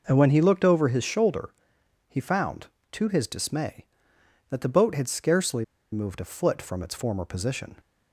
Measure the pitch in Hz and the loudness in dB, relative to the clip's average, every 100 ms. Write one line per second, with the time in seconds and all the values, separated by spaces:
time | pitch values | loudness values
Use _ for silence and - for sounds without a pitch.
0 | - 135 143 151 180 190 185 170 143 123 | 2 4 6 6 4 4 4 4 2 0
1 | - 214 220 - - _ _ _ _ _ | -2 0 0 0 -4 _ _ _ _ _
2 | _ 139 - 190 113 - - _ _ - | _ -8 -2 -2 -2 -8 -16 _ _ -4
3 | 220 185 113 - - 151 131 - _ _ | 0 0 -2 -8 -6 -4 -6 -8 _ _
4 | _ _ _ _ _ 131 135 147 220 143 | _ _ _ _ _ -4 2 2 2 0
5 | 131 - - 180 - 120 113 _ _ 107 | -4 -2 2 2 2 -4 -6 _ _ -6
6 | 104 92 - - 170 - - 90 87 - | -4 -6 -12 -2 0 0 -8 -8 -8 -6
7 | 120 98 87 95 110 131 - - _ _ | -6 -4 -6 -4 -4 -6 -12 -18 _ _
8 | _ | _